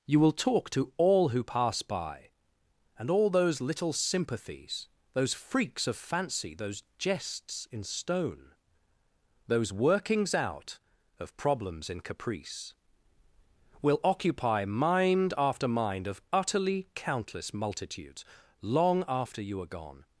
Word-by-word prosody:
You 150 +2 +6
will 155 0 +8
talk 235 +10 +1
to 135 -1 0
all 180 0 +7
who 125 +1 0
pass 120 -1 0
by; - - -7 0.7
and - - -7
all 205 +4 +5
those 180 -6 +3
little 160 +5 -2
sympathies, 145 - -2 0.3
those 130 -1 +2
freaks 265 -5 -1
of - - -1
fancy, 170 - -3
those 100 +3 -7
jests 190 0 -3
in 110 -4 -8
stone, 100 - -3 1.0
those 115 -2 +2
workings 200 - +3
out - - -2 0.4
of - - -12
problems 95 - -2
in - - -7
caprice, - - -8 1.1
will 145 0 +4
occupy 150 - +2
mind 185 - +3
after 140 -1 +2
mind 105 -5 -1
of 100 0 -7
utterly 190 0 +2
countless 130 - -4
multitudes, 105 -9 -7 0.4
long 175 - +3
after 130 -4 -3
you 100 -2 -6
are 90 - -11
gone. 75 -6 -13
140 Hz, 125 wpm, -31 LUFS, -, 1.1 s, will